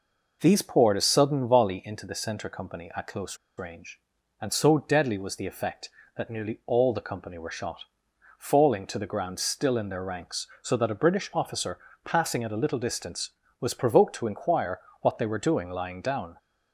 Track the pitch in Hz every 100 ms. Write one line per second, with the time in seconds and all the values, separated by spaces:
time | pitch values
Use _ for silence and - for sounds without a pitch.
0 | _ _ _ _ 151 196 - 147 113 98
1 | - - 143 143 120 123 104 92 104 107
2 | 98 - - 104 101 - 92 87 87 -
3 | - 104 92 - _ - 90 85 85 -
4 | _ _ _ _ 104 - 147 151 - 147
5 | 135 101 95 - 95 - 95 - - -
6 | _ - 113 110 107 117 - 120 127 104
7 | - 92 98 85 82 - 85 78 - _
8 | _ _ - _ - 143 147 101 95 -
9 | 98 104 92 92 - - 143 120 101 92
10 | 92 90 87 - - - - 120 113 104
11 | 156 185 - 165 139 110 95 87 - _
12 | - - 160 131 113 107 147 127 113 -
13 | 92 - - _ _ _ 123 - 123 143
14 | 208 - 113 101 - 160 92 92 - _
15 | 120 - 110 110 160 147 90 90 92 90
16 | 123 135 85 85 _ _ _